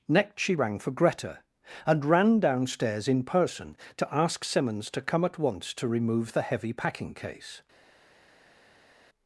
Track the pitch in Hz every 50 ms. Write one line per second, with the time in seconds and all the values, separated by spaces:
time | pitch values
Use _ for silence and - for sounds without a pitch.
0 | _ - 147 175 - - _ - - - 185 151 123 107 104 101 - 147 131 127
1 | 165 170 - - - 92 73 - _ _ _ _ _ - - - - 156 160 156
2 | 139 147 170 175 202 220 226 220 175 147 131 127 131 127 - - 139 110 104 107
3 | 104 139 131 131 127 - - 185 170 - - - 90 76 76 _ - - - -
4 | 175 - - 143 165 170 - - - - - 175 143 117 107 104 110 - - 139
5 | 127 - - 165 175 180 - - 151 131 104 85 - - - - 143 120 117 117
6 | 117 113 113 113 113 110 - 156 - - 131 117 - 113 117 - - 170 - -
7 | 107 - - - - 87 - - - - - - _ _ _ _ _ _ _ _
8 | _ _ _ _ _ _ _ _ _ _ _ _ _ _ _ _ _ _ _ _
9 | _ _ _ _ _